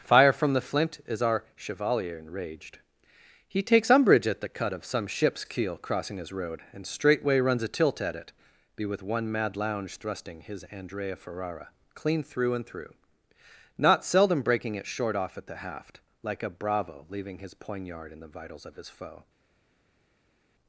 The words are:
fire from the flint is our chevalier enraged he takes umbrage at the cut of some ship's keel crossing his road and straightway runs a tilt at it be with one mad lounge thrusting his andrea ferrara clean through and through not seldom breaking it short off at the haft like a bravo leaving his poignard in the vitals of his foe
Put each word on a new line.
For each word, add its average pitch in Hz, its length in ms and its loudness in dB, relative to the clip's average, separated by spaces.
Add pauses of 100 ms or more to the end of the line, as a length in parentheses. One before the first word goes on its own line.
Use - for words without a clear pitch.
fire 135 300 8
from 143 200 0
the 131 80 2
flint 156 440 -2
is 113 160 -2
our 113 240 0 (100)
chevalier 101 600 -2
enraged 80 640 -10 (680)
he - 140 -2
takes 226 300 4
umbrage 208 360 8
at 104 140 -2
the 104 80 -6
cut 104 240 -2
of 90 120 -8
some 110 220 -2
ship's - 380 0
keel 95 320 -4
crossing 98 400 -4
his 85 140 -8
road 87 300 -6 (120)
and 98 120 -12
straightway 143 540 4
runs 127 240 2
a 110 40 -2
tilt - 340 0
at 87 140 -2
it - 180 -12 (420)
be 107 100 -4
with 101 180 -4
one 113 280 -2
mad 110 240 -2
lounge 101 420 -4
thrusting 92 440 -8
his 98 240 -10
andrea 98 500 -8
ferrara 87 540 -8 (240)
clean 156 300 -2
through 123 300 0
and 120 120 -4
through - 280 -12 (840)
not 165 260 4
seldom 185 380 4
breaking 117 340 0
it 98 120 -8
short 113 280 -2
off 95 220 -4
at 98 100 -14
the - 100 -12
haft - 420 -12 (240)
like 104 200 -4
a 110 60 -4
bravo 87 600 -2
leaving 95 300 -8
his 92 160 -12
poignard 87 580 -10
in 78 80 -16
the 80 80 -14
vitals 80 380 -14
of 80 100 -14
his 85 120 -14
foe 80 360 -16 (1400)